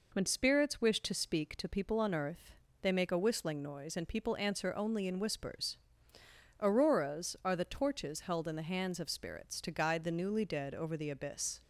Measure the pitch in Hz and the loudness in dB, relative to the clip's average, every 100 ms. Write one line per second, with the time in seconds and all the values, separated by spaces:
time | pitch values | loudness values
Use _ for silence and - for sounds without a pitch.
0 | _ 196 185 - 254 285 294 - 226 208 | _ 0 0 2 4 6 4 4 2 2
1 | - 196 - 165 151 - 175 202 185 220 | -2 -4 0 0 -2 -6 -4 -4 0 0
2 | 214 160 143 170 - - _ _ 196 190 | 2 0 -2 -6 -16 -20 _ _ 2 2
3 | 180 175 208 226 170 151 143 143 151 180 | 2 4 2 2 -2 -4 -6 -8 -6 -6
4 | 165 220 240 220 202 196 180 - 214 220 | -4 -2 -2 0 0 0 -2 -2 -2 0
5 | 185 185 214 - - - - - _ _ | 0 0 -2 -2 -6 -6 -6 -8 _ _
6 | - - - - - - 202 214 311 226 | -20 -20 -20 -20 -20 0 4 6 6 6
7 | 139 147 175 - 190 180 - - 277 269 | 2 -2 -6 -4 -2 0 -2 0 0 0
8 | 147 156 - 170 160 156 160 185 185 175 | -6 -6 -2 -2 0 -4 -2 -2 -2 -2
9 | 151 - 85 82 - - - 160 160 165 | -4 -6 -8 -10 -10 -8 -6 0 0 0
10 | 170 170 190 214 220 147 139 - 160 160 | 0 -2 0 0 0 -2 -4 -4 -4 -4
11 | 147 135 143 - - - | -4 -4 -8 -4 -6 -6